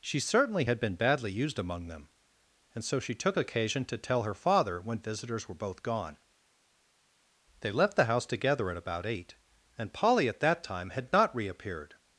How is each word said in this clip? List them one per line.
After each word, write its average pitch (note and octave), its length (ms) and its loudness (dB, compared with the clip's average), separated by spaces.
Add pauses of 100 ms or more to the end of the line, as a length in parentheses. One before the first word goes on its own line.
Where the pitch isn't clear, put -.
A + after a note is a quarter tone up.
She - 180 -2
certainly G#3+ 460 2
had A#2 160 2
been G#2 160 0
badly A#2+ 360 2
used C3 280 -2
among F2 280 -4
them; D#2 220 -14 (640)
and A2+ 120 -8
so C#3 140 0
she A#2+ 160 -4
took F#3+ 220 0
occasion B2 520 0
to A#2+ 100 -6
tell B2 260 0
her G#2+ 120 -2
father C#3+ 460 2
when A2 180 -4
visitors A2+ 500 -6
were F#2 60 -10
both G2 280 -6
gone. F#2+ 360 -4 (1400)
They G#2+ 100 -2
left E3 260 2
the D3 80 6
house A#2 220 2
together B2 440 0
at F2 60 -4
about F2 300 -6
eight, G2+ 300 -8 (420)
and A2 140 -6
Polly G#3+ 360 4
at - 120 -4
that E3 240 4
time F2+ 260 -6
had B2+ 220 -4
not G3+ 220 4
reappeared. F#2 600 -6 (240)